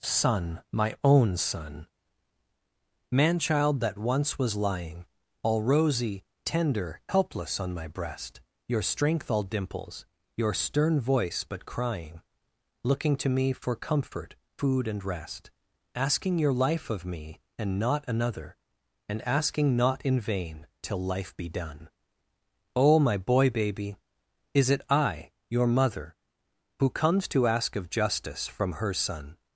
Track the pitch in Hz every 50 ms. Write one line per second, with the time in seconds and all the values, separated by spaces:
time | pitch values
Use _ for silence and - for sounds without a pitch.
0 | - - - - - 135 113 98 87 82 82 - _ _ - 110 107 110 - _
1 | - 139 143 139 120 104 90 87 - - - 90 80 76 73 78 78 _ _ _
2 | _ _ _ _ _ _ _ _ _ _ _ _ _ _ _ _ _ _ _ _
3 | _ _ 120 131 147 165 175 170 - - 160 147 147 147 147 123 113 107 95 101
4 | 104 117 127 143 143 - - - 131 117 101 104 104 101 95 87 87 80 80 87
5 | 90 _ _ _ _ _ _ _ - 113 113 110 107 117 139 151 160 156 135 117
6 | 120 110 98 92 _ _ _ _ _ - - 165 170 151 120 107 90 80 78 -
7 | _ - - 190 190 - - 98 85 - - - 95 92 90 85 80 82 - -
8 | 85 76 - - - - _ - _ _ _ _ _ - 123 110 101 - - -
9 | 147 151 165 156 - - 120 107 101 95 107 101 95 - - 87 87 90 - -
10 | - _ _ _ _ _ _ - 110 110 101 - - - - 147 151 165 165 143
11 | 113 123 135 123 98 85 - - - _ 98 90 - - - - 123 123 110 90
12 | 82 78 82 82 _ _ _ _ _ _ _ _ _ _ _ _ - 120 139 -
13 | - 151 143 - - 135 127 131 131 135 131 - - 127 120 - - - 156 147
14 | - - - 87 85 - - _ _ _ _ - 143 135 131 131 120 110 104 104
15 | 92 95 90 82 78 - - - _ - _ _ _ _ _ _ _ _ _ 123
16 | 131 143 - - - 190 180 165 156 143 131 123 127 139 165 160 - - 113 92
17 | 82 90 90 80 76 78 82 _ _ _ _ - 110 101 95 98 110 123 143 147
18 | - - 113 113 117 120 - - 76 78 - _ _ _ _ _ _ _ _ _
19 | _ - 104 110 - 120 127 151 156 - - - 147 143 123 120 123 131 131 -
20 | - 135 131 127 104 117 104 95 87 82 78 76 73 _ _ _ - - 104 92
21 | 92 92 92 95 95 - - - 87 85 82 92 85 78 73 76 80 - _ _
22 | _ _ _ _ _ _ _ _ _ _ _ _ _ _ _ 127 135 147 156 160
23 | 147 123 104 95 90 - 123 131 135 131 117 117 107 104 101 104 101 101 101 _
24 | _ _ _ _ _ _ _ _ _ _ _ 143 131 120 139 139 - - 143 151
25 | 147 110 82 76 - - _ _ _ _ 120 120 123 120 120 131 135 120 - -
26 | 73 80 _ _ _ _ _ _ _ _ _ _ _ _ _ _ 135 131 - -
27 | - 160 180 196 185 - - 135 120 113 113 117 - - - 104 92 87 - 110
28 | 107 110 - - - 85 76 - - - - - 104 92 82 - 110 101 92 -
29 | - - 87 78 73 73 80 _ _ _ _